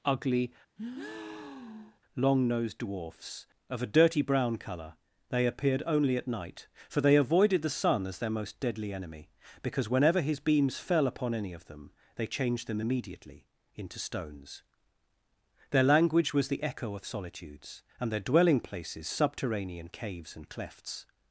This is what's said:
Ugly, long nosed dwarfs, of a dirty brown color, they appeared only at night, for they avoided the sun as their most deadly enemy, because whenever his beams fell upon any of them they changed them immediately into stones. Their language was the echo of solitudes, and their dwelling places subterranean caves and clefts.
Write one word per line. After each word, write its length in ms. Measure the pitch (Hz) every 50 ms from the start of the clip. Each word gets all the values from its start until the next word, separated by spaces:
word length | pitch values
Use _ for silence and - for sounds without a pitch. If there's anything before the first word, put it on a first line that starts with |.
| _
Ugly, 480 | 143 135 - - 135 123 123 123 123 - - _ _ _ - 214 240 254 262 392 427 - 330 330 330 320 311 302 285 277 262 247 226 220 220 - - _ _ _ _ _
long 320 | 127 127 135 135 135 127 120
nosed 300 | 120 117 117 110 - -
dwarfs, 680 | 120 101 101 95 85 82 - - - - - - - _ _ _ _ _
of 120 | 127 113
a 60 | 117
dirty 340 | 107 - 156 165 160 - 151
brown 360 | 139 - 139 135 127 120 117
color, 380 | 104 - - 92 85 80 80 - _ _ _ _ _ _ _
they 160 | 131 123 123
appeared 380 | 120 120 - 143 139 131 131 -
only 300 | 165 156 151 147 131 127
at 100 | 123 -
night, 400 | 127 117 104 87 87 - - - _ _ - - _
for 100 | - 147
they 160 | 127 143 143
avoided 460 | 147 139 120 160 180 208 202 190 165
the 80 | 151 147
sun 380 | - - - 180 139 104 95
as 120 | 95 92 -
their 120 | 120 110
most 280 | 110 107 104 - - _
deadly 340 | 139 123 107 110 107 101 98
enemy, 360 | 95 92 80 80 78 78 _ _ _ - - - - -
because 260 | - - 143 117 104
whenever 320 | 123 127 139 160 170 185
his 180 | 139 147 151 -
beams 400 | _ 156 151 147 139 135 - -
fell 280 | - - 180 160 143
upon 260 | 127 - - 127 120 117
any 200 | 110 104 92 87
of 120 | 82 -
them 260 | - 80 76 73 73 _ _ _ _ _
they 100 | - 117
changed 400 | - - - 135 123 120 113 -
them 140 | - 110 107
immediately 640 | 110 117 131 127 107 95 87 - - - 73 73 _ _ _ _ _ _ _
into 240 | - 98 92 - -
stones. 640 | - - - 101 85 76 76 71 69 69 - - _ _ _ _ _ _ _ _ _ _ _ _ _ _ _ _ _ _ _ _ - _
Their 140 | - 135 131
language 500 | 135 147 160 170 170 156 170 165 - -
was 140 | 143 135
the 160 | - 143 135 147
echo 320 | 139 - - 127 110 101
of 100 | 98 -
solitudes, 800 | - - 107 92 87 - - 92 76 73 73 - - - - _ _ _ -
and 120 | 123 113
their 100 | 110 107
dwelling 400 | 95 - 127 165 180 175 151 117
places 460 | - - - 90 82 - - 82 82
subterranean 840 | - - - 151 143 - - - 123 110 104 98 92 87 85 82 85
caves 460 | - - 120 107 95 87 80 - -
and 140 | 82 78 _
clefts. 560 | - - 101 - - - _ - - - - _ _ _ _ _